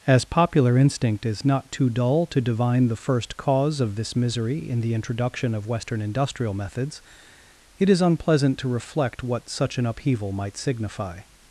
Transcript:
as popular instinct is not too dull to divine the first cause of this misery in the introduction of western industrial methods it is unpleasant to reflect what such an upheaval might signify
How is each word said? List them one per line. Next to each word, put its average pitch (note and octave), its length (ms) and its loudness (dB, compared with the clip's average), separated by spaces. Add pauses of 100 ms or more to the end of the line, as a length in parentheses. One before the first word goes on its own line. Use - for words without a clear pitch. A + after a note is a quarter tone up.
as C3 180 6
popular C#3 520 4
instinct C3 480 2
is A2 200 -4
not C3+ 260 0
too C3 180 0
dull B2 380 2
to - 140 0
divine A#2+ 460 2
the A2+ 80 0
first - 420 -2
cause C#3 420 0
of A2 160 0
this A2 200 -6
misery A#2+ 520 -2
in A#2+ 140 -2
the A2+ 140 -2
introduction A#2+ 580 -4
of G#2 140 -6
western A2+ 340 -4
industrial G#2+ 540 -4
methods A2 460 -8 (760)
it G3 120 2
is F#3 120 6
unpleasant D3+ 580 4
to C3+ 80 -6
reflect B2 560 -4
what A#2+ 260 -4
such - 280 -2
an B2 80 0
upheaval A2+ 460 -2
might G2 260 -6
signify G#2+ 600 -6 (320)